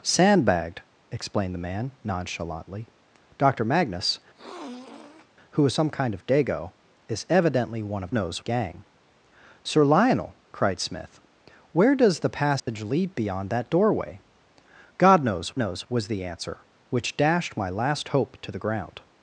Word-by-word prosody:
"Sandbagged!" 165 - +4 0.3
explained 95 -3 -4
the 90 - -8
man 100 +10 -6
nonchalantly. 90 +3 -7 0.5
"Doctor 135 -4 +3
Magnus, 175 +11 +1 1.3
who 150 - +3
is 135 - +2
some 155 +2 +1
kind 130 -7 -2
of - - -17
dago, 135 +1 +1 0.4
is - - -6
evidently 130 -10 +2
one 105 -2 -6
of 90 - -11
knows - - -3
gang." 115 -6 -4 0.8
"Sir 155 -1 +4
Lionel!" 200 - +4 0.2
cried - - -1
Smith - - -7 0.5
"where 280 - +5
does 220 - +4
the - - 0
passage 130 -6 -2
lead 175 - -2
beyond 95 -4 -4
that 120 +1 -3
doorway? 195 +6 +1 0.8
"God 185 -6 +8
knows 110 - -3
knows!" - - -4
was 120 -4 -1
the 105 -5 -5
answer, 85 -2 -9 0.3
which 125 -2 -2
dashed 160 +3 +2
my 95 - -3
last 135 +11 -2
hope 135 -5 -1
to 105 - -10
the 95 -2 -10
ground. 105 -5 -5
120 Hz, 140 wpm, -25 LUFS, 100-150 Hz, 1.3 s, God